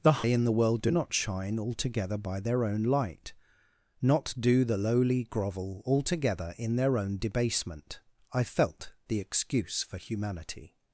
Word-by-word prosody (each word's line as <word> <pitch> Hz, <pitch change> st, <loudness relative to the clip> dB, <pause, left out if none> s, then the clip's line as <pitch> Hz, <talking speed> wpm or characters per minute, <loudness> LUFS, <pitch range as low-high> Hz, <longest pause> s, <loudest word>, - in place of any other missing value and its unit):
The 155 Hz, -6 st, +6 dB
in 120 Hz, 0 st, +4 dB
the 115 Hz, -, +3 dB
world 115 Hz, 0 st, +3 dB
do -, -, +3 dB
not 160 Hz, -9 st, 0 dB
shine 100 Hz, 0 st, 0 dB
altogether 110 Hz, -2 st, -3 dB
by 95 Hz, -2 st, -5 dB
their 120 Hz, +4 st, 0 dB
own 105 Hz, +1 st, -1 dB
light, 130 Hz, -, -1 dB, 0.7 s
not 140 Hz, +3 st, +3 dB
do 125 Hz, +2 st, +5 dB
the 115 Hz, -3 st, 0 dB
lowly 125 Hz, +4 st, +2 dB
grovel 95 Hz, -3 st, -5 dB
altogether 130 Hz, -, 0 dB
in 115 Hz, 0 st, -2 dB
their 130 Hz, 0 st, +3 dB
own 100 Hz, -2 st, -2 dB
debasement, 110 Hz, -8 st, -2 dB, 0.3 s
I 125 Hz, -1 st, +2 dB
felt -, -, -1 dB, 0.2 s
the 110 Hz, -, 0 dB
excuse 95 Hz, -1 st, 0 dB
for -, -, -11 dB
humanity. 100 Hz, -3 st, -7 dB
115 Hz, 155 wpm, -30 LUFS, 100-125 Hz, 0.7 s, The